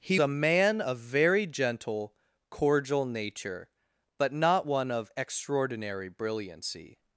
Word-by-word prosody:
He 190 Hz, 0 st, +3 dB
a 145 Hz, -, +6 dB
man 170 Hz, +9 st, +4 dB
of 130 Hz, -6 st, -3 dB
very 160 Hz, -, +4 dB
gentle, 115 Hz, -7 st, -3 dB, 0.4 s
cordial 145 Hz, -1 st, +2 dB
nature, 110 Hz, -5 st, -7 dB, 0.5 s
but 140 Hz, -1 st, +1 dB
not 165 Hz, +3 st, +3 dB
one 135 Hz, -3 st, 0 dB
of 115 Hz, -4 st, -4 dB
extraordinary 120 Hz, -8 st, -3 dB
brilliancy. 100 Hz, -4 st, -7 dB
135 Hz, 115 wpm, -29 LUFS, 110-150 Hz, 0.5 s, a